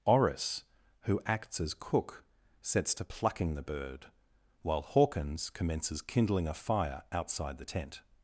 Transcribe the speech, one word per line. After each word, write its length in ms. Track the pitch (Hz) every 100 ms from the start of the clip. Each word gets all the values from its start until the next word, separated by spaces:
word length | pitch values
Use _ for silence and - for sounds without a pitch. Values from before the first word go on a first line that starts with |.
Oris, 580 | - 127 101 65 - - _ _ _ _
who 200 | - 101 -
acts 320 | 110 - -
as 160 | 82
cook, 480 | - - 139 - - _ _ _ _
sets 320 | - 104 85
to 100 | -
plucking 540 | - - 110 - 87
the 80 | 73
bird, 440 | 67 73 67 65 - _ _ _ _ _
while 220 | - 78
Hawkins 680 | - 143 143 - 71 78 -
commences 540 | - 87 80 - 76
kindling 440 | - 123 107 95 80
a 60 |
fire 480 | 73 - 107 78 69 -
outside 460 | 87 82 - 73 67
the 80 |
tent. 380 | - 95 67 - _ _